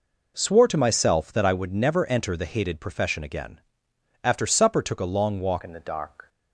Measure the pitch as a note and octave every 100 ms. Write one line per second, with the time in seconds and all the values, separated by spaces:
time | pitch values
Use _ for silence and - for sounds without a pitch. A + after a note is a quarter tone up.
0 | _ _ _ - - G3+ A#3+ D#3+ B2 -
1 | A2+ E2 - A2+ G2 F#2 F#2+ G2 B2+ E3+
2 | - B2 - E2+ E2+ A2+ F2 D#2+ - -
3 | F#2+ - D2 D#2+ A#1+ - _ _ _ _
4 | _ _ A#2+ A#2+ G#2+ - A3 E3 - -
5 | F#2 G2 G#2+ G2 F#2 F2 F#2+ E2 D#2+ D#2
6 | D2 - - _ _